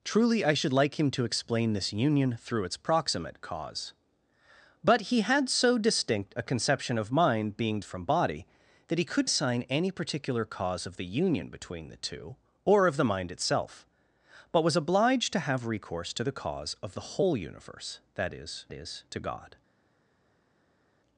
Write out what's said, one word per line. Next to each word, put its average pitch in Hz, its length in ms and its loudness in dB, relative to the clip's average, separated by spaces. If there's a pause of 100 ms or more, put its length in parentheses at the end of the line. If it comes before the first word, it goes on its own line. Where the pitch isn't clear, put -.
Truly 226 400 4
I 147 100 6
should 139 200 2
like 139 260 2
him 147 120 4
to 127 140 0
explain 113 480 0
this 101 200 -2
union 131 440 2
through 113 260 -4
its 90 140 -6
proximate 143 640 -2
cause. 73 520 -10 (880)
But 226 180 6
he 233 200 2
had 262 260 2
so 247 300 4
distinct 123 580 2
a 120 80 -4
conception 127 540 0
of 107 140 -2
mind 113 440 2
being 107 280 0
from 90 200 -10
body, 117 420 0 (420)
that 170 100 0
he 170 60 0
could 277 240 0
assign 123 400 0
any 170 280 0
particular 131 540 -4
cause 92 400 -4
of 92 100 -12
the 92 100 -6
union 104 440 0
between 80 400 -12
the 57 80 -18
two, - 380 -10 (280)
or 190 240 6
of 143 80 0
the 151 80 2
mind 95 260 0
itself, - 560 -4 (680)
but 160 100 4
was 165 140 4
obliged 208 560 2
to 202 60 0
have 131 260 -2
recourse 98 480 -6
to 120 100 -4
the 131 80 -2
cause 73 500 -8
of 101 120 -10
the - 240 -8
whole 185 180 2
universe, - 640 -10 (140)
that 90 180 -4
is 71 400 -14
is 73 380 -14
to - 100 -10
God. - 380 -8 (1600)